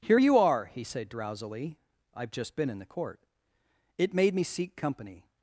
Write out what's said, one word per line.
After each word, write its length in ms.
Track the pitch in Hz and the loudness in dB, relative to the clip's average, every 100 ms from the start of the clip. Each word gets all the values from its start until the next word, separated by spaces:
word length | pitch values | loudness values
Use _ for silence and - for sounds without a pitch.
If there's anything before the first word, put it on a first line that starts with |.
"Here 180 | - 226 | 6 6
you 200 | 269 262 | 8 6
are," 280 | 185 123 95 | 6 2 -2
he 160 | 131 | -10
said 260 | 113 131 107 | -8 -8 -8
drowsily. 680 | 117 104 107 110 110 156 156 _ _ _ | -8 -8 -8 -10 -8 -10 -12 _ _ _
"I've 180 | - 120 | -12 -10
just 240 | - 117 | -8 -8
been 140 | - 143 | -4 -4
in 100 | 101 | -6
the 60 | |
court. 360 | 95 - 135 - _ _ _ _ _ _ _ - | -10 -8 -8 -10 _ _ _ _ _ _ _ -2
It 160 | 190 | 0
made 200 | 180 196 | 4 2
me 100 | 185 | 2
seek 320 | 170 - 175 | -2 -4 -8
company. 540 | - 151 135 104 87 _ _ | -4 -6 -6 -12 -16 _ _